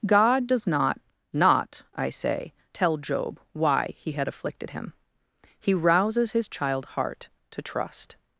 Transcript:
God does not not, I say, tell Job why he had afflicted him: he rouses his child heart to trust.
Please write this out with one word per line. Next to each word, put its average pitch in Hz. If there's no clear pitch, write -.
God 233
does 247
not 143
not, 147
I 135
say, -
tell 160
Job -
why 151
he -
had 139
afflicted -
him: -
he 196
rouses 196
his 226
child 135
heart -
to -
trust. -